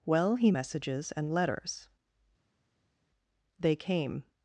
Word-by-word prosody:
Well, 165 +7 +4
he 235 -3 +6
messages 140 -1 -3
and 155 +1 -4
letters. 180 0 -1 1.7
They 160 -4 +3
came. 155 -5 -3
160 Hz, 95 wpm, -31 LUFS, 150-180 Hz, 1.7 s, he